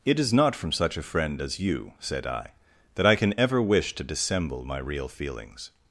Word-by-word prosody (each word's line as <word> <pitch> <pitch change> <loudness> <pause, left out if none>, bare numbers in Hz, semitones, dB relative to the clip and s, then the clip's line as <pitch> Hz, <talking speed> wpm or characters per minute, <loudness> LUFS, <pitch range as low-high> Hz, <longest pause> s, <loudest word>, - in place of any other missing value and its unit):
'It 140 +3 +3
is 135 -6 +2
not 140 +3 +6
from 80 - -6
such - - +1
a - - -6
friend 75 -3 -2
as 70 0 -5
you,' 95 -1 -3
said - - -5
I, - - -6 0.4
'that 95 - 0
I 105 +1 +10
can 105 -1 +2
ever 125 0 +3
wish 105 -1 +2
to - - -7
dissemble 85 -9 -2
my 70 +1 -6
real 70 +2 -6
feelings. 70 -1 -10
95 Hz, 215 wpm, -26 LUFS, 70-120 Hz, 0.4 s, I